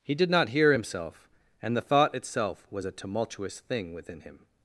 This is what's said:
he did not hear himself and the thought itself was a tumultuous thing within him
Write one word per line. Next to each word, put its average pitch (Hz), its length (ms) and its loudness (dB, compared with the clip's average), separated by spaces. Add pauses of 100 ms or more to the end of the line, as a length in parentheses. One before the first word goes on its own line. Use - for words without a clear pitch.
he 143 120 -2
did 175 140 2
not 170 200 4
hear 147 240 6
himself 95 560 -4 (340)
and 113 140 -2
the 113 60 0
thought 143 340 4
itself 110 560 -6
was 98 160 -6
a 92 80 -6
tumultuous 101 680 -6
thing 95 340 -6
within 82 280 -14
him 76 240 -20 (200)